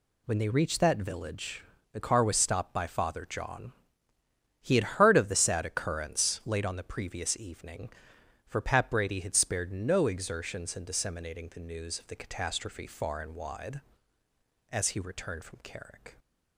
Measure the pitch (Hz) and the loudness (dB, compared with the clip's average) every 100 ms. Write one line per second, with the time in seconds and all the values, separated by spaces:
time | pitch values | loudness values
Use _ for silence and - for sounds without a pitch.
0 | _ _ - 107 107 127 165 - 170 113 | _ _ -2 0 2 2 2 4 4 4
1 | 98 87 80 87 - - - _ _ 110 | -2 -4 -6 -8 -10 -10 -16 _ _ -8
2 | - 123 110 - - 92 - 98 85 - | 4 6 6 4 4 2 0 -4 -2 -2
3 | 82 82 85 85 85 90 113 - _ _ | -2 -4 -8 -8 -8 -10 -14 -16 _ _
4 | _ _ _ _ _ _ - 123 - - | _ _ _ _ _ _ 4 4 4 8
5 | 214 185 101 95 - 85 82 - - 78 | 8 8 6 2 2 2 -2 -4 -4 -4
6 | 76 - - - - 104 98 92 - - | -4 0 0 -2 -2 -2 0 -4 -8 -6
7 | 92 87 82 - 104 80 80 82 117 - | -6 -4 -4 -4 -8 -12 -14 -12 -14 -16
8 | - - _ _ _ - - 131 - 113 | -20 -20 _ _ _ -4 4 2 4 0
9 | 98 95 92 - - 90 90 95 113 190 | 2 -2 0 2 2 0 -4 -2 2 4
10 | 135 92 92 82 - 98 85 - 85 - | 4 0 -4 -6 -6 -8 -8 -8 -4 -4
11 | 101 85 82 80 82 - 82 82 82 - | -2 -6 -8 -10 -10 -12 -10 -8 -8 -10
12 | - - - - 85 - - - - - | -10 -14 -10 -6 -4 -4 -8 -10 -12 -6
13 | 80 76 78 80 78 - 95 143 _ _ | -6 -4 -8 -8 -8 -8 -10 -10 _ _
14 | _ _ _ _ _ _ _ 113 - 104 | _ _ _ _ _ _ _ -2 -2 -2
15 | 90 - - 82 - - - - - - | -8 -10 -10 -10 -12 -18 -16 -16 -16 -18
16 | - - _ _ _ | -20 -20 _ _ _